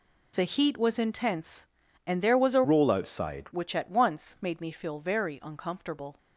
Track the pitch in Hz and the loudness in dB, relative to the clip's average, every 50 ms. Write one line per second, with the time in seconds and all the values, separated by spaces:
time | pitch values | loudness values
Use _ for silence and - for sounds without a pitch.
0 | _ _ _ _ _ _ - - 185 180 - - 285 294 240 - 226 226 220 - | _ _ _ _ _ _ -2 -2 -2 0 2 2 2 2 2 2 0 0 2 0
1 | 226 220 214 - 247 233 185 160 160 - - - - _ _ _ _ _ _ _ | -2 -2 -2 -2 -2 -2 -2 -2 -6 -12 -20 -20 -20 _ _ _ _ _ _ _
2 | _ - 180 180 185 220 247 262 262 262 240 262 254 143 156 151 147 127 101 95 | _ -4 -2 0 4 4 4 4 4 4 4 4 4 6 6 6 6 6 4 2
3 | 85 - - - 90 78 71 69 69 - - 175 170 - - 165 - - 180 233 | 0 -4 -4 -4 -4 -4 -6 -10 -12 -10 -8 -8 -6 -4 -4 -4 -4 -2 2 2
4 | 254 202 151 156 - - - _ - 180 165 - 165 165 151 - - 165 147 151 | 2 2 2 -4 -14 -18 -14 _ -6 -6 -6 -6 -8 -10 -10 -8 -8 -8 -8 -6
5 | 151 180 202 220 208 165 143 - - 151 156 147 - 170 175 185 - - 156 127 | -4 -2 -2 -2 -2 -4 -6 -10 -14 -14 -14 -10 -8 -10 -10 -8 -10 -12 -10 -10
6 | 143 143 143 _ _ _ _ | -12 -14 -14 _ _ _ _